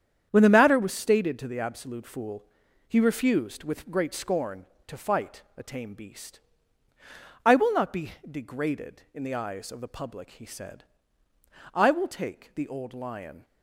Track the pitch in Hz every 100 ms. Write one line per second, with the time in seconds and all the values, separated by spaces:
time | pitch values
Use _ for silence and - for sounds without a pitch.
0 | _ _ _ 208 214 214 285 269 190 -
1 | - 220 170 127 127 123 117 117 135 120
2 | 117 135 107 104 _ _ _ _ _ 226
3 | 226 220 254 202 110 - 151 156 - 180
4 | 156 - - 180 113 95 90 _ - 139
5 | - 196 98 - _ - - 131 113 101
6 | 104 - - - _ _ _ _ _ _
7 | - - - - 226 254 466 403 190 185
8 | 147 - 190 143 113 131 151 135 - -
9 | _ 151 131 123 107 98 - 127 123 -
10 | 135 107 90 - 113 - 95 - _ _
11 | _ _ _ _ _ - - - 220 320
12 | 381 - 139 - - - 143 135 127 123
13 | 123 110 85 85 _ _